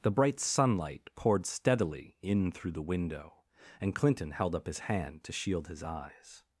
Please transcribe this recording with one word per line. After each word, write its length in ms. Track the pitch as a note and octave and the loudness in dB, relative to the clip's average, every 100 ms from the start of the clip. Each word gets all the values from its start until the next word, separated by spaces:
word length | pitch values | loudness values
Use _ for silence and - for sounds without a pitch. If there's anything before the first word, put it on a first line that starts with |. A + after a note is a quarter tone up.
The 80 | - | 2
bright 280 | G2+ C#3 C#3 | 4 2 2
sunlight 720 | - - C3 G2 D2+ C#2+ - | -2 2 4 4 -2 -8 -16
poured 300 | - A#2 G2+ | 0 4 4
steadily 720 | F2 - - B2 F2 C#2 - _ | 2 0 2 4 2 -2 -12 _
in 280 | F#2 G2+ F#2 | 0 2 2
through 200 | E2 F#2 | -2 -6
the 100 | D#2+ | -6
window, 640 | D#2 F2+ F2 D2+ D#2 _ _ _ - - | -2 -2 -2 -6 -12 _ _ _ -20 -4
and 140 | G2+ | -4
Clinton 380 | - D3 C3+ D#2 | 2 2 2 -4
held 240 | C#2+ F#2 | -2 0
up 100 | E2 | 0
his 140 | - D#2 | -4 -8
hand 440 | - G2+ C#2+ D#2 | -2 -2 -2 -8
to 60 | - | -10
shield 360 | - - F2+ D#2+ | -6 -2 -2 -4
his 160 | D2+ | -10
eyes. 600 | E2 D#2+ C#2 - - - _ _ | -8 -8 -10 -16 -20 -20 _ _